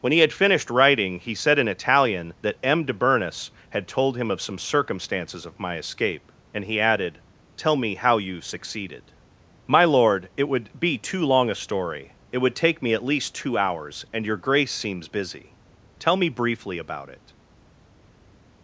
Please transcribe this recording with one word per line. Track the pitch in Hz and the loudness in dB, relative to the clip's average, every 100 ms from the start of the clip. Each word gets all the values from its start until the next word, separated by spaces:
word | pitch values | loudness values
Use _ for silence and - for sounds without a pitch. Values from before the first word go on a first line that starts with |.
When | 123 | 4
he | 160 | 6
had | 156 | 4
finished | - 196 180 - | 4 4 4 2
writing | 123 139 131 95 90 | 4 6 6 0 -4
he | 120 | -8
said | 107 151 147 | -2 2 2
in | 117 | 2
Italian | 92 - 139 131 92 85 - | -2 2 4 4 0 -6 -4
that | 107 - | -4 -2
M. | 131 160 | 0 0
de | 139 | -2
Bernis | 104 127 127 87 - - - - | 0 2 2 0 -8 -14 -16 -8
had | 113 92 | -8 -4
told | - 135 123 | -2 -2 -2
him | 117 | -4
of | 92 | -4
some | - 95 | -6 -10
circumstances | - 147 - 95 - 98 85 90 | -2 -2 -2 -6 -4 -6 -6 -12
of | 82 82 | -14 -8
my | 92 85 | -6 -6
escape, | - - 110 78 _ _ _ | -10 -4 -4 -4 _ _ _
and | 107 | -10
he | 101 110 | -6 0
added, | 110 104 90 80 _ _ _ | 2 2 -2 -8 _ _ _
"Tell | - 156 | -4 0
me | 147 113 | 0 -2
how | 95 123 113 | 0 2 2
you | 95 87 | 0 -10
succeeded." | - - - 110 95 64 - _ _ _ _ _ - | -10 -12 -10 -12 -12 -14 -20 _ _ _ _ _ 2
"My | 151 | 4
lord, | 175 139 113 98 90 | 6 6 6 4 -2
it | - 147 | -4 -2
would | 127 117 131 | -2 -4 -4
be | 175 139 | -2 -2
too | - 190 | -6 -2
long | 147 131 123 | 4 4 4
a | |
story; | 98 - 101 87 76 69 - _ | -2 -4 -4 -4 -6 -14 -20 _
it | 127 | 0
would | 127 | 0
take | 123 170 160 | 2 0 2
me | 123 | 0
at | 110 | 0
least | 123 143 - | 0 -4 -4
two | - 139 113 | -6 -4 0
hours, | 98 85 73 - - | 0 -2 -8 -14 -10
and | 113 | -6
your | 107 104 | -4 -4
grace | 135 143 131 | 2 2 0
seems | - 107 92 80 | -4 -6 -6 -6
busy." | 104 95 71 - _ - _ - _ | -6 -6 -10 -18 _ -20 _ -20 _
"Tell | 165 185 | 0 2
me | 175 | 0
briefly | 117 120 113 101 87 | 0 -2 -2 -6 -8
about | 82 76 69 | -8 -10 -12
it." | 65 - _ _ _ _ _ _ _ - _ _ _ _ _ | -20 -20 _ _ _ _ _ _ _ -20 _ _ _ _ _